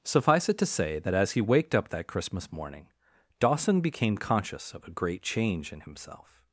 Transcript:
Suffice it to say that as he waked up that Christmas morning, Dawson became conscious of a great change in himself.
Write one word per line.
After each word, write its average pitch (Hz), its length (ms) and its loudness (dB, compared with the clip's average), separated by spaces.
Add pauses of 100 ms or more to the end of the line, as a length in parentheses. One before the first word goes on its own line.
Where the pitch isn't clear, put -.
Suffice 156 460 4
it 208 80 0
to - 80 2
say 78 320 -2
that 90 160 -2
as 98 200 2
he 123 80 2
waked 127 340 2
up 104 140 0
that 85 180 -6
Christmas - 440 -6
morning, 73 360 -10 (520)
Dawson 147 420 4
became 120 360 0
conscious - 560 -2
of - 140 -14
a 90 40 -14
great 87 300 -4
change 98 500 -2
in 76 100 -14
himself. - 720 -18